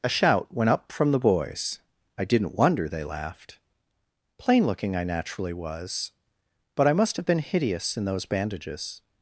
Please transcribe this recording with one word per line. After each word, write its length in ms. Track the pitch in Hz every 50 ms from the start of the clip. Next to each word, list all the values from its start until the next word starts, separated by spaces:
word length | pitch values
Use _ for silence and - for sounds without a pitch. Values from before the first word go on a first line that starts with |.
| -
A 60 | 123
shout 420 | - - 202 170 117 92 - _
went 180 | - 120 113 110
up 220 | 139 - _ _
from 200 | - - 151 147
the 80 | 139 127
boys. 600 | 131 113 95 85 71 - - - - - - - _ _ _ _ _ _ _
I 80 | - 98
didn't 300 | 95 120 113 101 76 -
wonder 340 | 95 120 175 175 113 82 76
they 140 | 85 80 76
laughed. 560 | 73 78 76 76 78 82 _ - - - _ _ _ _ _ _ _ _ _ _ _ _ _ _ _ _ -
Plain 260 | - - 247 247 196
looking 300 | 120 95 - - 101 95
I 80 | 90 87
naturally 500 | 87 85 82 78 - - - 95 87 85
was; 580 | 87 85 80 80 82 90 92 - - - - _ _ _ _ _ _ _ _ _ _ _ _ _
but 100 | - 139
I 60 | 143
must 240 | 151 175 220 214 -
have 100 | - 175
been 140 | - 170 160
hideous 560 | 151 - - 175 151 110 90 85 - - -
in 80 | 117 101
those 200 | 98 95 92 -
bandages. 760 | _ 104 95 98 107 104 82 - 80 76 76 - - - - _ _ _ _